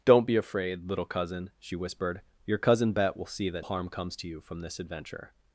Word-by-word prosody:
"Don't 120 -1 +10
be 115 - +4
afraid, 90 -4 -1
little 95 -3 -1
cousin," 90 +2 -4
she - - -7
whispered, 90 +1 -3 0.2
"your 105 - +2
Cousin 120 +1 +6
Bet 100 -2 +3
will - - -7
see 100 -3 -2
that 85 -2 -6
harm 90 +1 -4
comes 90 0 -6
to 90 - -7
you 80 -2 -9
from 85 +1 -10
this 85 +2 -8
adventure." 80 -4 -9
90 Hz, 215 wpm, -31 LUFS, 90-100 Hz, 0.2 s, Don't